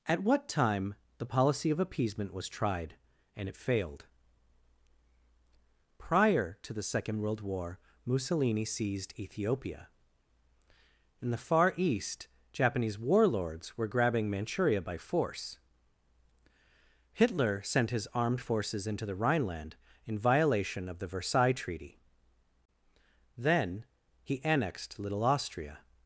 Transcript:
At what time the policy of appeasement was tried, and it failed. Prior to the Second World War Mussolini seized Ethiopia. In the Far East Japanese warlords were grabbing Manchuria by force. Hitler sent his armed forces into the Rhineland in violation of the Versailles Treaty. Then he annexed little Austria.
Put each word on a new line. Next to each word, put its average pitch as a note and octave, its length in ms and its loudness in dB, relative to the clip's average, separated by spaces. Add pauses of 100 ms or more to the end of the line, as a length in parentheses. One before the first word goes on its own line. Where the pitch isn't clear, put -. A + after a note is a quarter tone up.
At F3 160 2
what C#4 260 2
time G#2 460 2 (240)
the A#2+ 80 -4
policy C#3 420 2
of D3+ 100 2
appeasement G#2+ 540 -2
was F#2 160 -6
tried, F2 460 -2 (400)
and G2+ 120 -6
it F#2+ 120 -8
failed. F2+ 500 -2 (1900)
Prior E3 640 2
to - 100 -12
the G#2+ 120 -6
Second G#2+ 360 -2
World G#2+ 220 -2
War F2+ 380 -4 (260)
Mussolini B2+ 580 0
seized G2 540 -4
Ethiopia. G2+ 680 -6 (1300)
In B2 120 -2
the A#2 120 -4
Far E3+ 320 4
East D3+ 520 -2 (240)
Japanese A#2+ 460 0
warlords A2+ 800 2
were A2+ 120 -2
grabbing A#2 420 2
Manchuria G#2 520 0
by F2 160 -8
force. - 600 -4 (1500)
Hitler C3+ 520 2
sent A#2+ 260 2
his A#2 240 -2
armed A#2+ 260 2
forces G#2+ 480 -2
into G#2+ 200 -4
the G2 80 -4
Rhineland G2 640 -2 (280)
in A2 140 -4
violation A2+ 720 2
of F2 100 -8
the G2 80 -6
Versailles B2 460 2
Treaty. D#2+ 460 -6 (1400)
Then A#2 500 0 (360)
he C3 220 -4
annexed C#3+ 540 0
little G2+ 260 -2
Austria. F2 540 -2 (260)